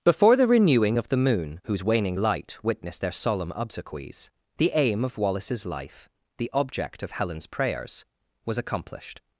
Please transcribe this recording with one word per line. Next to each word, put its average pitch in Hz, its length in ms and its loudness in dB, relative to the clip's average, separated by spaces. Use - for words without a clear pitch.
Before 202 320 6
the 247 120 4
renewing 139 500 6
of 117 120 -2
the 127 100 0
moon, 92 460 0
whose 95 200 -2
waning 104 320 2
light 95 480 -2
witnessed 104 400 -4
their 87 120 -2
solemn 92 440 -2
obsequies, 78 760 -8
the 165 160 2
aim 127 320 2
of 123 100 -8
Wallace's 98 480 -2
life, 71 460 -10
the - 160 -4
object 131 500 -4
of 95 100 -8
Helen's 82 340 -4
prayers, 80 580 -4
was 113 140 -2
accomplished. - 640 -8